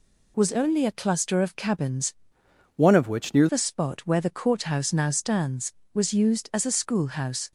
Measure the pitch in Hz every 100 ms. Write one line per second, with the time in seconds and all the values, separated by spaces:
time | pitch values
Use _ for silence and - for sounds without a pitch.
0 | _ _ _ - 196 226 294 311 247 -
1 | 202 175 - 185 190 - 208 208 135 131
2 | - - - _ _ _ _ - 165 196
3 | 110 110 - 143 156 277 - - 147 -
4 | - 165 170 - 247 233 160 143 139 160
5 | 147 143 - 208 147 127 - - - 208
6 | 196 208 214 226 - 214 262 - - 226
7 | 143 147 131 127 -